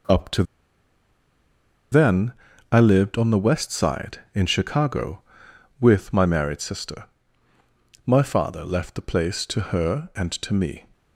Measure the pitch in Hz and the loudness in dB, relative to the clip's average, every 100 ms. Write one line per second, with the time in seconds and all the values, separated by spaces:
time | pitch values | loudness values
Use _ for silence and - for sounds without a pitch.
0 | - 95 - - 87 _ _ _ _ _ | 2 0 2 -4 -4 _ _ _ _ _
1 | _ _ _ _ _ _ _ _ _ 143 | _ _ _ _ _ _ _ _ _ 2
2 | 143 92 113 - _ _ _ 120 117 95 | 4 2 -2 -8 _ _ _ 4 6 6
3 | 101 - 113 107 107 160 - - 80 65 | 2 0 0 2 2 -2 -4 -2 -2 -2
4 | - - _ 101 90 - - - 147 62 | -12 -18 _ -2 0 -2 -2 -2 -2 -4
5 | - 92 _ _ - - _ _ 120 98 | -6 -10 _ _ -20 -20 _ _ 4 4
6 | - 104 90 80 73 73 - 98 - - | 2 0 2 0 -2 -6 -10 -12 -12 -16
7 | - _ _ _ _ _ _ _ _ _ | -20 _ _ _ _ _ _ _ _ _
8 | - 127 135 98 80 82 85 90 - - | 0 2 2 -2 -4 -8 -4 -4 -4 -10
9 | - 95 82 - - - 95 90 82 127 | -4 -2 -2 -6 -6 -6 -4 -2 -2 -4
10 | 170 - 87 - - 101 85 - _ _ | -8 -8 -6 -6 -4 -2 -2 -6 _ _
11 | _ | _